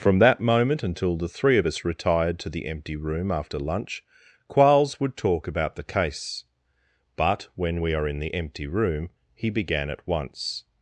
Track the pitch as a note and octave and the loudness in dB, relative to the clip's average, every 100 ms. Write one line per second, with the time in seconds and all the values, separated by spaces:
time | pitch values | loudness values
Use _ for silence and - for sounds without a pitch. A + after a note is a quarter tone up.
0 | G2+ F#2+ A#2 A#2+ A#2 A#2 B2 - G2 E2+ | 4 6 6 6 2 2 2 0 -2 -2
1 | F2+ E2+ E2+ - C#3 A#2+ E2 - E2+ E2 | -2 -2 -4 0 4 4 2 -2 -4 -2
2 | F#2 E2 E2 E2+ - D#2+ - D#2 D2 D2+ | 0 2 2 -2 -6 -6 -6 -8 -8 -6
3 | D#2 D#2+ F#2+ E2 D2+ D2+ C#2+ F#2 - - | -4 -2 -2 -4 -4 -6 -4 -4 -6 -12
4 | _ _ _ _ _ - C#3 C#3+ D3 - | _ _ _ _ _ 4 6 6 2 -2
5 | C3+ - G#2 E2+ F#2 E2 D2+ - - G2+ | -6 0 0 0 -2 -4 -4 -4 -4 0
6 | E2 - - - _ _ _ _ _ _ | 0 -4 -12 -12 _ _ _ _ _ _
7 | _ - D#2+ G2+ - - E2+ E2+ E2 D#2 | _ -2 0 0 -6 -4 -2 0 0 0
8 | D2+ D2 D#2 F2 D#2 - C#2+ F#2 G#2 D2+ | -2 -4 -4 -4 -6 -8 -6 -2 0 -2
9 | E2+ _ _ _ A2+ G#2+ E2+ D#2 C#2+ - | -6 _ _ _ -4 -2 -2 -2 -2 -8
10 | - E2 C#2 - - - _ _ | -4 -4 -4 -10 -12 -12 _ _